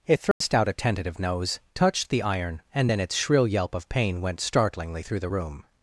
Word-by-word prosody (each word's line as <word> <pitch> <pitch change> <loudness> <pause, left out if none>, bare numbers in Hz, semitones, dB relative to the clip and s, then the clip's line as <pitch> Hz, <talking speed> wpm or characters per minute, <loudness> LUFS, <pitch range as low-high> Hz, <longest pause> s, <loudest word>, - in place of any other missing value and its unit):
It - - +5
thrust - - +1
out 110 -1 +5
a 100 - 0
tentative 95 -7 -2
nose, 90 0 -2 0.2
touched 185 +1 +3
the 125 -3 +1
iron, 90 -5 -3
and 135 -3 +2
then 110 -4 +2
its 95 - -2
shrill 140 -5 +4
yelp 100 -5 -1
of 90 0 -7
pain 100 -9 0
went 90 -2 -4
startlingly 80 0 0
through 100 +4 -5
the 90 -1 -5
room. 85 -6 -5
95 Hz, 215 wpm, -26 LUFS, 90-110 Hz, 0.2 s, It